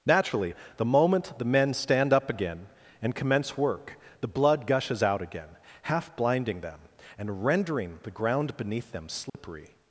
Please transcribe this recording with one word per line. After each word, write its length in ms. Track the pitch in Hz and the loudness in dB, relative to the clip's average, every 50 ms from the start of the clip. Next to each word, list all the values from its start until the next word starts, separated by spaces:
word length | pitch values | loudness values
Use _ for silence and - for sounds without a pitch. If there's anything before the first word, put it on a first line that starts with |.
| _ | _
Naturally, 500 | 143 160 190 190 - - 107 95 87 85 - - - - | 4 4 4 4 2 -2 -2 -2 -2 -4 -10 -16 -20 -4
the 80 | - 113 | -2 0
moment 520 | 117 131 143 160 180 190 185 180 - - | 4 6 6 6 6 4 2 0 -4 -10
the 80 | - 120 | -6 -2
men 280 | 117 127 135 139 139 127 | 2 4 4 2 2 0
stand 400 | - - - 139 131 139 139 135 | -4 0 2 2 2 6 4 4
up 160 | 135 - - | 4 4 0
again 380 | - 98 98 85 82 85 95 101 - _ - - - _ | -4 -2 -2 -4 -4 -8 -14 -18 -20 _ -20 -20 -14 _
and 120 | 113 113 120 | -4 -4 -2
commence 440 | - - 135 135 143 139 - - | -2 0 2 2 2 0 -2 -2
work, 400 | - 143 139 98 - - - - - - - - _ | 0 0 0 0 -4 -8 -16 -18 -18 -20 -20 -10 _
the 60 | - | -8
blood 380 | 113 87 135 143 147 151 147 123 | -6 0 2 4 4 4 2 2
gushes 380 | 104 135 131 - - 123 101 110 | 0 0 0 2 -2 0 2 2
out 180 | 101 101 98 | 2 2 0
again, 280 | 90 82 - 85 78 76 - - _ - - - - | -4 -8 -10 -12 -12 -14 -20 -20 _ -20 -20 -12 -4
half 320 | - 151 170 175 - - | -2 -2 -2 -2 -6 -4
blinding 460 | - 120 120 127 127 127 113 95 90 | -2 0 2 2 0 -2 -4 -6 -6
them, 180 | 85 82 78 76 78 - _ - - - - | -8 -12 -12 -14 -20 -20 _ -20 -20 -20 -12
and 260 | - 104 104 101 95 101 | -8 -6 -6 -6 -2 0
rendering 540 | 131 160 190 202 165 156 127 95 87 82 - - | 2 2 2 0 -2 -2 -4 -4 -6 -10 -12 -14
the 80 | 110 | -14
ground 460 | 92 - 110 113 123 143 151 139 - | -6 -2 0 0 2 0 0 -4 -4
beneath 340 | - 110 101 107 120 120 - | -6 -6 -4 -4 -6 -6 -8
them 180 | - 85 80 80 | -12 -12 -10 -10
slippery. 680 | - - - - - - - - 82 76 76 87 _ _ _ _ | -10 -10 -10 -12 -14 -14 -14 -14 -14 -14 -16 -20 _ _ _ _